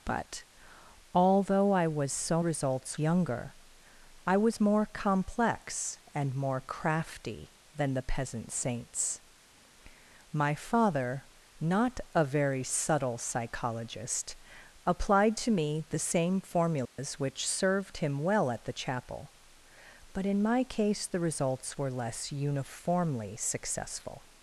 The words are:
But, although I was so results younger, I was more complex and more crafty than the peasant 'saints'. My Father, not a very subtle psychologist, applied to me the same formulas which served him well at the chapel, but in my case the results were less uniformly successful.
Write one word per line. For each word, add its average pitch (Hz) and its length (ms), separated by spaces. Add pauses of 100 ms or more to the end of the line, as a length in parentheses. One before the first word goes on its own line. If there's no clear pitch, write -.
But, - 380 (680)
although 196 580
I 180 160
was 147 260
so - 300
results 147 580
younger, 156 580 (680)
I 185 120
was 220 220
more 208 260
complex - 1120 (140)
and 139 200
more 135 260
crafty - 920 (240)
than 143 180
the 127 80
peasant - 500
'saints'. - 680 (1120)
My 147 220
Father, 143 680 (360)
not 185 400 (140)
a 165 100
very 135 400
subtle 131 540
psychologist, 117 1160 (500)
applied 202 520
to - 140
me 156 400
the 160 80
same 180 420
formulas 151 800
which 135 260
served 190 520
him 143 200
well 175 320
at 113 140
the 127 80
chapel, - 580 (840)
but 190 140
in 202 160
my 240 220
case 208 420
the 185 140
results 143 580
were 139 120
less 123 420
uniformly 143 1040
successful. - 880 (180)